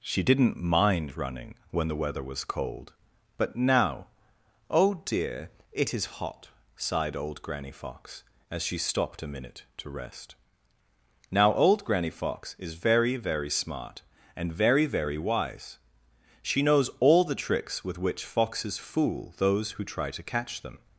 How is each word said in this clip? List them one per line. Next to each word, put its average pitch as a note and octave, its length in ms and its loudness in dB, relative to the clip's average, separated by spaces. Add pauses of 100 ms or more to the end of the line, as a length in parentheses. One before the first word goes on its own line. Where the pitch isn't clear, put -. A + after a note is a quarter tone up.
She - 200 -2
didn't B2+ 340 4
mind E2+ 580 2
running B1+ 380 -6 (160)
when E2 180 0
the D#2 80 -2
weather D2 280 -2
was C2+ 200 -8
cold, A#1+ 500 -6 (440)
but - 180 -2
now A#2 520 2 (600)
"Oh F#3+ 280 4
dear, D#2+ 560 -4 (200)
it - 220 -2
is - 240 -6
hot!" - 320 -8 (260)
sighed D#2 400 -2
old D2 280 -6
Granny C#2+ 260 -8
Fox, - 540 -14 (260)
as F2 140 -6
she F2 160 -4
stopped - 420 -2
a D#2 60 -8
minute C2+ 380 -12 (120)
to - 140 -12
rest. B1+ 420 -12 (960)
Now G#2 240 6
old F#3+ 320 4
Granny F2 240 0
Fox - 480 -6
is F2 160 -8
very, A#2 420 2
very D#2 360 -2
smart B1 500 -6 (340)
and E2+ 160 -2
very, A#2+ 360 4
very D2+ 320 -2
wise. E2+ 580 -4 (640)
She - 220 0
knows D3 260 4 (100)
all D#3+ 240 8
the D#3 120 -2
tricks - 500 -2
with F2+ 140 -4
which F2+ 260 0
foxes A2+ 540 -2
fool F2+ 580 -2
those G2 360 2
who G#2+ 120 -6
try D2 280 -4
to - 120 -12
catch - 380 -6
them. - 160 -14 (220)